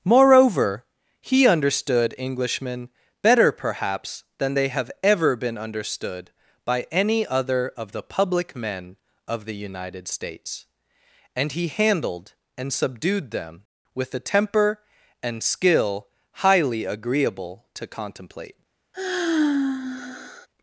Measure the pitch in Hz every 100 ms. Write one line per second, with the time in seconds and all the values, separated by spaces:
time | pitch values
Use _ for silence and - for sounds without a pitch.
0 | 180 247 269 262 262 165 107 107 _ _
1 | _ _ - 262 254 165 139 - - 123
2 | 117 - 131 127 123 - 131 123 123 _
3 | _ _ 208 240 180 - 123 104 101 98
4 | - - _ _ 135 139 135 135 123 -
5 | 196 196 156 120 120 113 110 107 104 -
6 | 104 90 90 _ _ _ - 123 123 170
7 | 208 226 202 131 131 127 127 - 107 110
8 | - - 196 175 175 127 110 95 90 92
9 | _ _ - 113 104 104 101 95 92 92
10 | 87 - 90 82 - - _ _ _ _
11 | _ _ _ - 147 151 170 - 214 190
12 | 113 87 95 _ _ - 135 - 135 117
13 | 175 202 131 104 82 85 _ _ _ 127
14 | 127 127 - 202 208 214 208 214 _ _
15 | _ _ 120 113 - - 185 156 107 101
16 | _ _ _ - 190 190 139 113 95 110
17 | 113 143 131 98 90 98 _ - 113 -
18 | 104 - 92 - 85 _ _ _ _ 370
19 | 370 359 339 320 302 285 269 262 262 254
20 | 254 254 247 - - _